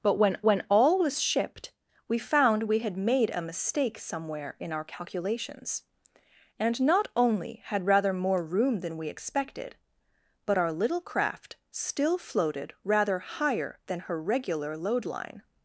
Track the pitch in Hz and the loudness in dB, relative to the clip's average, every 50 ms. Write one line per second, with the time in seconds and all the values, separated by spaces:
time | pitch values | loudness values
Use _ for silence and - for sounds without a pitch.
0 | - 214 - 196 214 196 190 - - 214 202 190 - _ 202 208 247 302 359 381 | 4 4 4 6 4 4 4 4 4 4 4 4 2 _ 6 6 6 6 6 4
1 | 349 294 277 - - - - 262 196 - _ - - - _ _ _ _ _ _ | 2 0 0 -2 -2 0 0 0 0 -2 _ -16 -18 -18 _ _ _ _ _ _
2 | _ - 226 233 - - 311 294 277 233 214 214 220 208 214 226 233 214 175 190 | _ -2 -2 -2 0 2 4 4 6 6 4 2 2 0 0 0 0 -2 -4 0
3 | 190 214 254 269 214 - - - 165 165 170 - - - - 302 277 - - - | 0 2 2 2 2 0 0 -4 -6 -6 -8 -6 -8 -4 -2 0 -2 -2 -4 -8
4 | - - - 214 165 160 151 151 147 135 - _ 170 165 160 156 156 - - - | -10 -8 -8 -6 -6 -6 -6 -6 -8 -8 -8 _ -8 -6 -4 -6 -6 -8 -10 -12
5 | 170 - - 180 165 196 226 226 - - - - - - - - _ _ _ _ | -10 -6 -6 -4 -2 -2 -4 -4 -6 -10 -12 -12 -10 -10 -10 -10 _ _ _ _
6 | _ _ _ _ _ _ _ _ _ _ _ _ 214 233 233 - 254 277 339 403 | _ _ _ _ _ _ _ _ _ _ _ _ -2 -2 2 2 2 4 4 2
7 | 415 - _ - 247 240 220 190 156 147 - - - - 214 196 175 190 196 202 | 2 0 _ 2 4 4 2 0 -2 -6 -10 -12 -8 -4 -4 -2 2 4 4 4
8 | 196 196 185 185 185 190 190 180 170 156 170 196 247 277 240 180 160 165 160 160 | 4 2 0 0 0 0 0 0 0 0 0 2 2 2 0 -2 -4 -4 -6 -6
9 | 160 151 - - - - - 277 277 269 - - - - - _ _ _ _ _ | -6 -8 -8 -10 -14 -4 -4 -4 -4 -4 -8 -10 -10 -10 -12 _ _ _ _ _
10 | _ _ _ _ _ _ _ _ _ - 202 190 175 165 156 160 196 262 330 349 | _ _ _ _ _ _ _ _ _ 0 2 2 2 2 2 0 0 0 0 -2
11 | - - - 202 151 - - - - - - _ _ _ - - - - - - | -4 -2 0 0 0 0 -2 -6 -14 -18 -20 _ _ _ -10 -8 -8 -4 0 0
12 | 277 311 349 359 - - - 196 165 156 151 143 143 - - _ _ 190 214 214 | 2 2 2 0 -4 -2 0 0 0 0 -2 -4 -10 -10 -14 _ _ 2 2 2
13 | 208 202 190 180 - - - - 294 294 247 180 143 - - _ _ - 180 175 | 4 2 0 -2 -4 -10 -6 -2 -2 0 0 -2 -4 -6 -8 _ _ -6 -6 -6
14 | - - 175 160 156 180 226 269 254 - 165 151 147 151 156 156 165 196 240 247 | -4 -4 -6 -4 -2 -2 -2 -2 0 -2 -4 -2 -2 -6 -6 -4 -2 -2 -2 -2
15 | 208 180 139 - 50 50 - 202 _ _ _ _ | -2 -4 -6 -6 -8 -10 -12 -18 _ _ _ _